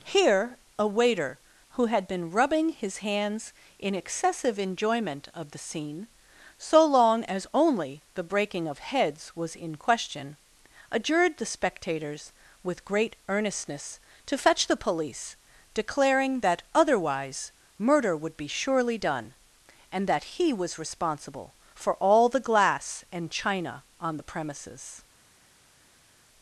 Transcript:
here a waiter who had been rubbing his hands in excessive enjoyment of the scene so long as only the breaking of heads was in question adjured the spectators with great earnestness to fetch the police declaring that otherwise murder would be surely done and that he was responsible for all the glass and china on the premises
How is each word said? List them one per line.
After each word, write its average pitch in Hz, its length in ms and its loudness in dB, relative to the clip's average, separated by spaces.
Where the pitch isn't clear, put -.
here 247 540 4
a 214 100 0
waiter 202 520 2
who 247 100 2
had 214 220 0
been 175 240 -6
rubbing 294 380 2
his 214 280 -6
hands 208 560 -4
in 196 160 -4
excessive 247 640 -2
enjoyment 190 760 -2
of 156 180 -10
the 151 80 -14
scene 156 480 -10
so - 260 8
long 233 420 6
as 190 280 -6
only 196 500 2
the 185 80 -4
breaking 190 440 -2
of 143 120 -6
heads 180 560 -2
was 165 200 -6
in 160 200 -10
question 147 600 -2
adjured 320 460 2
the 226 80 -6
spectators 156 880 -6
with 180 220 -6
great 214 300 0
earnestness 196 720 -4
to 277 120 -2
fetch 339 300 2
the 320 100 2
police - 580 -4
declaring 269 680 2
that 175 220 2
otherwise 160 760 2
murder 233 400 2
would 156 180 -8
be 147 120 -8
surely 240 500 0
done 143 360 -4
and 190 160 -2
that 156 280 -2
he 349 160 2
was 180 280 -4
responsible 147 760 -6
for - 220 -2
all 214 320 6
the 247 140 0
glass 190 680 2
and 170 200 -8
china 165 520 -4
on 165 180 -6
the 147 80 -10
premises - 800 -12